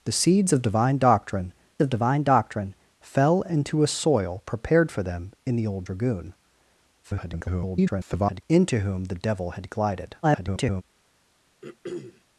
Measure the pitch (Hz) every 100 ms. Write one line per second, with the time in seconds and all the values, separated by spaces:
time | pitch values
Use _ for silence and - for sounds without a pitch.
0 | - - 165 196 185 139 120 107 127 139
1 | 127 104 - 98 92 _ _ - 139 120
2 | 117 143 143 127 - 110 98 - _ _
3 | - - 143 185 190 160 139 156 147 -
4 | 160 123 90 92 - 110 - 165 165 -
5 | 90 87 92 - - 120 107 95 90 92
6 | 127 95 82 - _ _ _ _ _ _
7 | - 98 85 87 90 90 95 92 - 98
8 | - 87 101 95 - 165 180 120 98 92
9 | 92 92 113 98 87 95 92 - 104 92
10 | 82 - 156 147 98 92 123 95 - _
11 | _ _ _ _ _ _ - - - 85
12 | - _ _